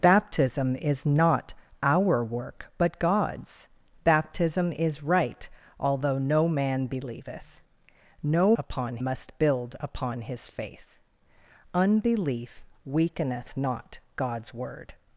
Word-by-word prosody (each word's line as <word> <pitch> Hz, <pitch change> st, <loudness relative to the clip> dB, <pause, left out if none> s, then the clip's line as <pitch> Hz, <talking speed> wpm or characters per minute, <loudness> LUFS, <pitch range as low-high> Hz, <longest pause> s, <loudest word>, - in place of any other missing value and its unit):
Baptism 145 Hz, -, +4 dB
is 145 Hz, 0 st, -1 dB
not 160 Hz, +2 st, +4 dB, 0.3 s
our 165 Hz, -2 st, +4 dB
work, 120 Hz, +1 st, -7 dB
but 175 Hz, -1 st, +2 dB
God's. 195 Hz, +5 st, -1 dB, 0.4 s
Baptism 165 Hz, +2 st, +3 dB
is 155 Hz, -2 st, -2 dB
right, 170 Hz, -5 st, +1 dB, 0.3 s
although 140 Hz, 0 st, +1 dB
no 150 Hz, +4 st, +3 dB
man 135 Hz, -4 st, 0 dB
believeth. 130 Hz, -2 st, -9 dB, 0.6 s
No 175 Hz, +9 st, +5 dB
upon 125 Hz, -, -5 dB
must 130 Hz, 0 st, -4 dB
build 130 Hz, -5 st, +1 dB
upon 125 Hz, -4 st, -5 dB
his 120 Hz, +1 st, -8 dB
faith. -, -, -11 dB, 0.8 s
Unbelief 190 Hz, -, +1 dB, 0.2 s
weakeneth 145 Hz, -4 st, -1 dB
not 130 Hz, -3 st, -4 dB, 0.2 s
God's 120 Hz, -1 st, -4 dB
Word. 125 Hz, +2 st, -10 dB
145 Hz, 105 wpm, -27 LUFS, 130-165 Hz, 0.8 s, No